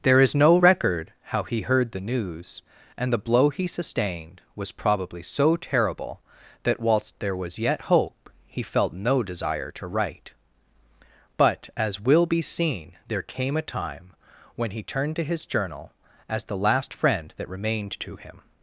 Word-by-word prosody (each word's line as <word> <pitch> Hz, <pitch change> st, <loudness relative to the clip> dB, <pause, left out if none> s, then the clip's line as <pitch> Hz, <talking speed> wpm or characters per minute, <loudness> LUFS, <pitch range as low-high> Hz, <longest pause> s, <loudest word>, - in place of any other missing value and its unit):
There 130 Hz, -1 st, +7 dB
is 135 Hz, -, +7 dB
no 150 Hz, +4 st, +7 dB
record 175 Hz, -, +4 dB
how -, -, -2 dB
he 115 Hz, -2 st, -4 dB
heard 130 Hz, -2 st, +2 dB
the 95 Hz, -, -7 dB
news, 95 Hz, -6 st, -5 dB, 0.3 s
and 125 Hz, 0 st, -2 dB
the 120 Hz, -, +3 dB
blow 120 Hz, +7 st, +4 dB
he 180 Hz, +6 st, -3 dB
sustained 90 Hz, -, -1 dB
was 100 Hz, -2 st, 0 dB
probably 95 Hz, -3 st, -2 dB
so 155 Hz, -, +4 dB
terrible 115 Hz, -, -2 dB, 0.4 s
that -, -, +1 dB
whilst 110 Hz, -2 st, +1 dB
there 100 Hz, -2 st, -3 dB
was 90 Hz, -1 st, -5 dB
yet -, -, -1 dB
hope -, -, +2 dB, 0.2 s
he -, -, -6 dB
felt -, -, 0 dB
no 120 Hz, +8 st, +1 dB
desire 90 Hz, -4 st, -2 dB
to 90 Hz, -, -10 dB
write; 105 Hz, -3 st, -4 dB, 1.1 s
but, -, -, +3 dB
as 105 Hz, -3 st, -2 dB
will 150 Hz, +10 st, +5 dB
be 165 Hz, 0 st, +1 dB
seen, 155 Hz, -, +1 dB, 0.2 s
there -, -, -2 dB
came 130 Hz, +3 st, -3 dB
a 155 Hz, -, -3 dB
time 90 Hz, +1 st, -7 dB, 0.4 s
when 115 Hz, -3 st, -3 dB
he 110 Hz, +1 st, -7 dB
turned 145 Hz, +7 st, -3 dB
to 165 Hz, -3 st, -2 dB
his 165 Hz, -1 st, +1 dB
journal 85 Hz, -9 st, -4 dB, 0.4 s
as 110 Hz, 0 st, -1 dB
the 100 Hz, -, -5 dB
last 105 Hz, +7 st, +1 dB
friend -, -, 0 dB
that -, -, -8 dB
remained 105 Hz, +2 st, -4 dB
to -, -, -8 dB
him. -, -, -17 dB
110 Hz, 170 wpm, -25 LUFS, 95-135 Hz, 1.1 s, There